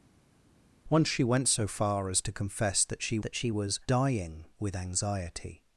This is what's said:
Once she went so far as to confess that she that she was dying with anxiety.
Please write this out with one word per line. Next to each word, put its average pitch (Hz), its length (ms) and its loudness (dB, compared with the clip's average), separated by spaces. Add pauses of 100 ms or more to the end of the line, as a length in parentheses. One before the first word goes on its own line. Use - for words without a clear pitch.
(880)
Once 156 200 6
she - 140 0
went 120 260 4
so 107 180 2
far 101 420 0
as 92 120 0
to - 100 -6
confess 101 540 2
that - 180 -8
she 113 160 0
that - 160 -6
she 120 140 -2
was 104 380 -2
dying 104 580 0 (140)
with 101 160 -4
anxiety. 92 880 -6 (120)